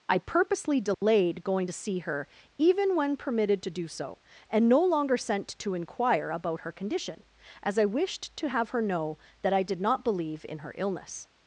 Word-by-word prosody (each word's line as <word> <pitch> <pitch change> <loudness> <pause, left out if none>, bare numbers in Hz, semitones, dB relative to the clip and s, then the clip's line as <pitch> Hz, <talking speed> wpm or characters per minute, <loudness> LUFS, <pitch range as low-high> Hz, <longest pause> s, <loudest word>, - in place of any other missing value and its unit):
I - - +6
purposely 350 -6 +1
delayed 195 -3 +3
going 190 -1 0
to 180 - -6
see 190 +1 -4
her 145 -4 -4 0.3
even 375 +5 +4
when 285 -2 +1
permitted 210 -8 +1
to 190 - -5
do 175 -1 -6
so, 155 - -9 0.3
and 220 +1 +4
no 260 +7 +7
longer 290 -8 +3
sent 205 -5 -2
to 200 -3 -3
inquire 205 +4 0
about 165 0 -4
her 165 - -7
condition, 200 - -5 0.4
as 205 +1 -2
I 220 - +6
wished 285 - -2
to 305 - -2
have 230 -4 0
her 240 -2 0
know 160 -7 -2 0.2
that 195 -1 +2
I 190 0 +4
did 190 -1 -4
not 255 +4 +2
believe 165 -9 -2
in 155 0 -9
her 150 - -11
illness. 190 -2 -5
205 Hz, 195 wpm, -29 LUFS, 180-265 Hz, 0.4 s, no